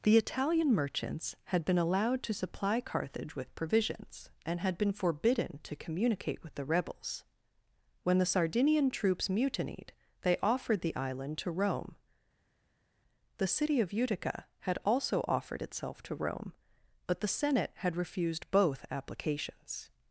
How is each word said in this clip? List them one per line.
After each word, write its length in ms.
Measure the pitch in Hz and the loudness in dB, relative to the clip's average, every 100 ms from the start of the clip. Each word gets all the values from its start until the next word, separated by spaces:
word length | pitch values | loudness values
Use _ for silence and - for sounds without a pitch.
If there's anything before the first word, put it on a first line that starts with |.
The 140 | 214 220 | 8 6
Italian 560 | 220 - 285 330 311 | 6 -2 2 2 4
merchants 640 | 196 143 - - 147 - - | 4 2 -2 -4 -4 -8 -12
had 180 | - 180 | 0 0
been 140 | 160 180 | 4 2
allowed 460 | 170 190 226 254 | 4 2 2 0
to 100 | - | -2
supply 480 | 208 180 - 196 226 | -4 -4 -2 -2 -2
Carthage 540 | - 147 - - 151 | -2 -4 -4 -6 -6
with 180 | 135 - | -6 -8
provisions, 760 | - 160 220 220 - - - - - - | -6 2 2 2 -6 -10 -16 -18 -10 -4
and 120 | 170 | 0
had 160 | 185 | -2
been 180 | 175 202 | 0 -2
forbidden 680 | 196 180 151 226 254 - - | 2 0 2 2 2 -2 -6
to 140 | - | -10
communicate 680 | 147 - 160 233 202 - - | -8 -4 0 0 0 -2 -6
with 140 | 160 | -8
the 100 | - | -8
rebels. 580 | 139 170 170 - - - _ _ _ _ _ _ _ _ | 0 0 0 -8 -10 -10 _ _ _ _ _ _ _ _
When 160 | 180 185 | 2 4
the 80 | |
Sardinian 640 | 180 190 165 226 285 311 269 | 4 2 2 4 4 4 2
troops 400 | - 190 180 - | 2 0 0 0
mutinied 640 | 196 269 - 143 - - _ _ _ | 0 0 -2 -4 -6 -14 _ _ _
they 140 | 180 180 | 0 2
offered 400 | 196 254 - 202 | 2 0 0 0
the 140 | 165 | 0
island 420 | - 135 131 139 156 | -2 -4 -4 -6 -4
to 120 | 180 | -4
Rome; 460 | 165 202 127 - - _ _ _ _ _ _ _ _ _ _ _ _ _ - | -2 0 -2 -6 -16 _ _ _ _ _ _ _ _ _ _ _ _ _ -4
the 80 | 190 | -2
city 340 | - 302 285 | 0 2 2
of 120 | 190 | 2
Utica 560 | 202 247 196 - - - _ | 0 0 0 -4 -6 -10 _
had 180 | - - | -2 0
also 400 | - 254 - 139 - | 2 0 2 -2 0
offered 340 | 131 - - | -2 -2 -8
itself 400 | - - 135 135 | -6 -6 -8 -8
to 120 | - 156 | -8 -4
Rome, 400 | 151 - - - _ _ _ _ - | -2 -4 -8 -14 _ _ _ _ -4
but 140 | 175 | -2
the 100 | 208 | -2
Senate 440 | - 294 262 143 | 0 2 2 0
had 240 | - 185 165 | -2 -2 -2
refused 520 | 175 - 170 165 - | -4 -2 -2 -2 2
both 360 | 196 180 135 - | 4 4 0 -6
applications. 1000 | 139 - - 165 147 - - - - - _ _ | -8 -8 -4 -2 -2 -6 -12 -14 -12 -14 _ _